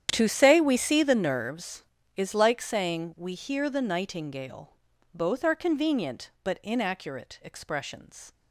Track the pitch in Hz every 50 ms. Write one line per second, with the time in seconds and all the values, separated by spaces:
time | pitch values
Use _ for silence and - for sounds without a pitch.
0 | _ - - - 226 208 - - 294 269 302 339 320 277 254 240 - - 302 302
1 | 311 277 262 220 180 147 131 123 113 120 151 170 - - - - _ _ _ _
2 | _ _ _ - 190 190 - 208 214 226 247 240 - - - 208 185 175 170 165
3 | 170 170 165 - 175 185 185 180 - - 277 277 285 294 254 285 254 214 170 175
4 | 196 - - 175 156 147 139 135 131 131 - - 147 _ _ _ _ _ _ _
5 | _ _ - 165 170 175 233 - - 320 320 _ - 359 320 262 302 320 294 247
6 | 175 135 120 - - - _ _ _ 190 175 - - 202 226 247 220 185 190 -
7 | - 160 135 123 - _ - - - 156 - - - - 160 143 - - - -
8 | - - - - - - _ _ _ _